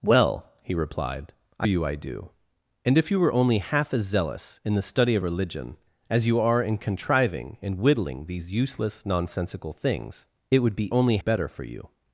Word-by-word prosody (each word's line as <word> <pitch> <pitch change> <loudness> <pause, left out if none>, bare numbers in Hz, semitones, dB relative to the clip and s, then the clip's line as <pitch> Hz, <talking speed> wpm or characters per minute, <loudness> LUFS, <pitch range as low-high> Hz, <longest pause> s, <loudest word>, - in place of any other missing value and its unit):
"Well," - - +4
he - - -4
replied, 80 -4 -4 0.3
"I 110 - +1
you 95 -7 +2
I 70 - -2
do; 75 - -10 0.5
and 130 +5 +4
if 160 +4 +3
you 195 - +3
were 175 - +4
only 125 -3 +4
half 145 +6 0
as 120 - +2
zealous 95 -6 -2
in 105 - 0
the 100 - +2
study 120 +4 +2
of 100 -3 +1
religion 85 -8 -4 0.3
as 115 0 +2
you 115 0 +3
are 120 +2 +3
in 110 -1 -1
contriving 110 +2 0
and 100 -2 -4
whittling 80 - +1
these 90 0 -8
useless, 110 -3 -2
nonsensical 90 -2 -3
things, - - -4 0.2
it 130 0 +6
would 115 -5 +1
be 105 +2 -3
only 125 -3 +4
better 110 +3 0
for - - -12
you. - - -12
105 Hz, 190 wpm, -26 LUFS, 90-120 Hz, 0.5 s, it